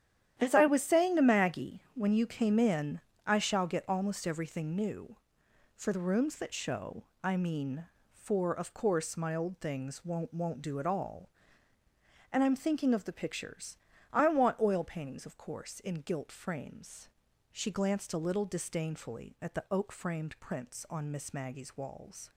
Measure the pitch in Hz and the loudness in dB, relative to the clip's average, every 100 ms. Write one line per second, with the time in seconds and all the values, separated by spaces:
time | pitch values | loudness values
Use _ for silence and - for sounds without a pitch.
0 | _ _ _ - 254 285 302 277 - 330 | _ _ _ -2 6 8 8 6 6 6
1 | 359 339 262 214 185 - - - _ - | 6 6 6 6 4 0 -8 -10 _ -2
2 | 208 214 226 - 220 214 233 156 147 170 | 2 2 0 0 2 4 4 2 -2 -6
3 | _ _ - 208 - 202 180 170 - 185 | _ _ 0 2 2 2 2 -2 0 -2
4 | 202 196 180 156 160 175 156 175 214 92 | 0 -2 -4 -4 -6 -6 -4 -2 -2 -4
5 | 90 226 _ _ _ _ _ _ - 190 | -12 -18 _ _ _ _ _ _ -2 0
6 | 180 202 302 - - - - 110 101 - | 2 2 2 -2 -8 -6 -4 -4 -6 -12
7 | - _ 185 185 175 156 139 139 170 _ | -16 _ -2 0 0 -2 -4 -6 -10 _
8 | _ _ - 202 180 165 175 - 220 165 | _ _ 0 2 2 0 -4 -2 2 2
9 | - - 165 160 170 185 160 135 131 - | 0 -4 -2 -2 -4 -4 -6 -4 -6 -8
10 | 170 170 160 165 170 151 151 139 156 190 | -6 -4 -4 -4 -4 -4 -6 -2 0 -2
11 | 58 - - _ _ _ _ _ _ _ | -4 -10 -18 _ _ _ _ _ _ _
12 | _ _ _ 262 269 262 320 302 269 226 | _ _ _ 2 4 4 2 2 4 2
13 | 180 - 160 - - - - - _ - | 0 -6 -6 -4 -10 -12 -16 -16 _ -20
14 | _ 233 311 294 240 - 214 185 165 170 | _ 4 6 8 4 6 2 2 -2 -8
15 | 139 - - - - 151 - - - 165 | -8 -10 -14 -14 -10 -10 -10 -10 -6 -6
16 | 143 160 - - - 160 - - - - | -2 -4 -4 -8 -6 -6 -8 -14 -18 -18
17 | - _ _ _ _ - 220 180 196 202 | -20 _ _ _ _ -6 -4 0 0 0
18 | - 170 165 196 202 170 - 170 160 151 | -2 -2 0 0 -2 -4 -4 -4 -4 -6
19 | - 117 - - - - - 190 - - | -8 -10 -12 -12 -6 -6 -2 -2 -2 -6
20 | 185 165 156 - - 151 123 - - 165 | -6 -4 -6 -10 -8 -8 -8 -14 -8 -6
21 | 147 147 - 147 131 131 131 - 135 - | -4 -6 -8 -8 -8 -10 -12 -10 -10 -10
22 | - - - | -16 -16 -18